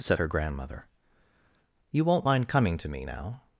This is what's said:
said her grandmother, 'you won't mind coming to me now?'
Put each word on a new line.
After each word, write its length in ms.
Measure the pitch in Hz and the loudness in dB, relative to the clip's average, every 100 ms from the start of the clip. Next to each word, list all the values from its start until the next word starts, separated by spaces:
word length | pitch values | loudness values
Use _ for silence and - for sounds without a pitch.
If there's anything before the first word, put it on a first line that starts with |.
said 180 | - 90 | 2 2
her 100 | 80 | 2
grandmother, 580 | 80 76 69 65 - - _ _ _ _ _ _ _ _ _ _ | 0 -2 -6 -8 -14 -18 _ _ _ _ _ _ _ _ _ _
'you 140 | 147 160 | 0 4
won't 200 | 175 | 2
mind 240 | 139 135 120 | 4 2 2
coming 300 | 143 107 82 | 2 2 0
to 100 | - | -4
me 160 | 69 | -8
now?' 380 | 65 62 98 131 _ | -8 -8 -10 -12 _